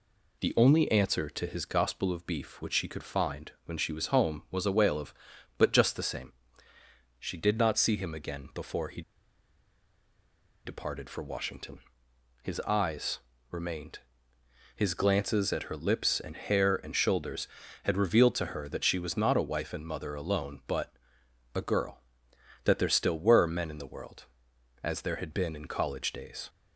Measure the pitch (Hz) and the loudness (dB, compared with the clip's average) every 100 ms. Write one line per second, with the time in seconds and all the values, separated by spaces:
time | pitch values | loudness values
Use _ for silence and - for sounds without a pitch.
0 | _ _ _ _ - - 127 156 151 107 | _ _ _ _ 0 6 8 8 6 4
1 | 98 - 76 - 87 87 - 90 90 - | 4 0 -4 -4 -4 -4 0 0 0 0
2 | 92 85 - 78 69 - 80 - - 95 | -2 -2 -4 -6 -6 -10 -4 -2 -2 -8
3 | - 95 82 71 - - - 82 - 78 | -4 0 0 -2 -12 -16 -8 -4 -4 -4
4 | - 135 85 78 - 92 98 98 104 76 | 2 2 2 -2 -6 -2 2 4 4 2
5 | 73 - - - - _ 110 - 117 - | -6 -14 -20 -20 -20 _ 4 6 2 0
6 | - 76 65 _ _ - - - - - | -6 -6 -12 _ _ -20 -20 -20 -20 -20
7 | _ _ - 85 104 110 113 104 - 101 | _ _ -10 0 2 4 2 4 2 0
8 | 90 78 73 71 71 - - 87 78 87 | -2 -6 -8 -8 -8 -10 -4 -4 -4 -8
9 | - _ _ _ _ _ _ _ _ _ | -12 _ _ _ _ _ _ _ _ _
10 | _ _ _ _ _ _ - - 78 73 | _ _ _ _ _ _ -14 -8 -8 -6
11 | - - 71 64 - - - 73 - _ | -8 -8 -6 -6 -8 -10 -14 -14 -18 _
12 | _ _ _ _ - 85 - 107 90 76 | _ _ _ _ -6 -4 0 0 0 -2
13 | - - _ _ _ 85 85 78 76 - | -6 -8 _ _ _ -6 -4 -6 -10 -16
14 | _ _ _ _ _ _ - - 98 90 | _ _ _ _ _ _ -20 -2 -2 2
15 | 101 98 101 107 98 82 - 76 82 113 | 4 4 2 0 0 -4 -4 -4 0 0
16 | - - - 78 - 101 98 95 78 - | 0 -2 -6 -10 0 2 4 0 -2 0
17 | - 92 73 67 - - - - - 95 | 2 0 -2 -8 -10 -14 -20 -6 -2 0
18 | 95 110 123 - 82 76 73 76 - 92 | 4 6 6 4 -4 -6 -6 -2 0 0
19 | 87 - 110 127 76 76 76 82 80 76 | -2 0 2 2 0 -2 -4 -8 -6 -6
20 | 73 73 78 95 71 71 - 82 - _ | -4 -6 -2 -2 -2 -10 -4 -2 -2 _
21 | _ _ _ _ _ 95 - 104 - - | _ _ _ _ _ -8 0 0 0 -10
22 | _ _ _ _ - - - 98 87 - | _ _ _ _ -20 -2 2 4 4 2
23 | 92 82 87 113 85 85 82 76 69 69 | 2 2 6 8 6 0 -4 -6 -8 -10
24 | - - - _ _ _ _ _ - 82 | -12 -16 -20 _ _ _ _ _ -4 -2
25 | 90 82 82 98 85 78 76 - 78 67 | -4 -4 -4 -2 -2 -4 -6 -2 -2 -2
26 | - 65 65 - - _ _ | -6 -6 -10 -12 -14 _ _